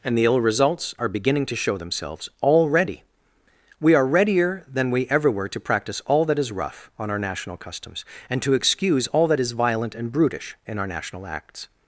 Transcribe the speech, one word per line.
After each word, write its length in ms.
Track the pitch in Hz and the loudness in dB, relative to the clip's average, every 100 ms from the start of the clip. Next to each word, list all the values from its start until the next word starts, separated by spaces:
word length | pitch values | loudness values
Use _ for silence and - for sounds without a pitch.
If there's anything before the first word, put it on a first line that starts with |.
And 140 | 135 117 | 0 2
the 80 | |
ill 160 | 117 127 | 4 4
results 540 | 113 110 139 175 - - | 2 4 2 2 -8 -6
are 80 | 117 | -6
beginning 380 | 98 98 143 131 | -2 0 0 -2
to 80 | |
show 220 | 117 - 98 | -4 -4 -4
themselves 520 | 85 - 76 78 - _ | -6 -8 -8 -10 -14 _
already! 600 | 139 160 156 156 180 82 _ _ _ _ _ _ _ _ | 4 4 4 2 0 -6 _ _ _ _ _ _ _ _
We 160 | 156 | 4
are 100 | 156 | 6
readier 580 | 131 160 208 185 175 190 - | 6 2 4 2 0 -4 -6
than 200 | 131 127 | -2 0
we 160 | 123 127 | 0 2
ever 220 | 143 151 | 2 2
were 160 | 101 98 | 2 -4
to 120 | 110 | -6
practice 440 | - 107 - - | 0 -2 0 -8
all 180 | - 147 | 0 2
that 120 | 160 147 | 2 0
is 140 | 127 | -2
rough 400 | 95 73 - - - | -4 -6 -8 -20 -10
on 120 | 107 | -4
our 80 | 104 | -2
national 380 | 101 92 - | -4 -6 -10
customs, 500 | 87 - - - 82 - - - | -12 -12 -14 -14 -16 -16 -20 -6
and 140 | 127 | -4
to 100 | 139 | 0
excuse 540 | 131 - - 190 139 117 | 2 0 0 0 0 2
all 200 | 151 165 | 2 2
that 100 | 147 | 2
is 140 | 120 | 0
violent 420 | 117 120 113 113 | 0 0 0 -4
and 160 | 110 117 | -6 -4
brutish 460 | 135 156 - - - - | 2 2 0 -12 -14 -8
in 120 | 107 | -6
our 80 | 98 | -4
national 400 | 85 - 90 95 | -6 -8 -12 -10
acts. 420 | 78 _ - - _ | -10 _ -20 -20 _